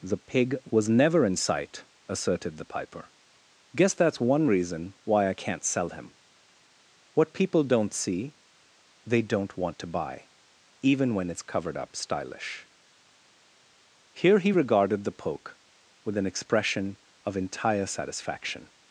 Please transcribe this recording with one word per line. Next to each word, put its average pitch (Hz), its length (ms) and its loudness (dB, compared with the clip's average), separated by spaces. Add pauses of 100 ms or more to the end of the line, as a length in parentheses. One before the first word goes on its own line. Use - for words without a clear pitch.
"The 95 140 -2
pig 127 480 0
was 110 240 2
never 147 340 6
in 98 120 2
sight," - 500 -4 (240)
asserted 87 480 -2
the 73 80 -12
Piper. - 440 -10 (680)
"Guess 180 180 4
that's 160 260 2
one 135 300 4
reason 90 560 0
why 104 240 4
I 95 60 0
can't 90 300 -6
sell 87 260 -2
him. - 240 -14 (1000)
What 156 180 2
people 180 320 2
don't 113 280 2
see 107 440 -4 (680)
they 117 160 2
don't 104 360 -2
want 87 220 -4
to - 80 -10
buy 80 420 -6 (520)
even 135 340 2
when 92 140 -2
it's 82 140 -8
covered 82 340 -6
up 67 200 -10
stylish." - 720 -8 (1400)
(Here 196 260 4
he 185 120 2
regarded 107 540 4
the 104 140 -6
poke - 400 -8 (460)
with 104 140 -4
an 98 80 0
expression 98 720 -2 (260)
of 98 140 -4
entire 98 480 -2
satisfaction.) - 840 -10 (200)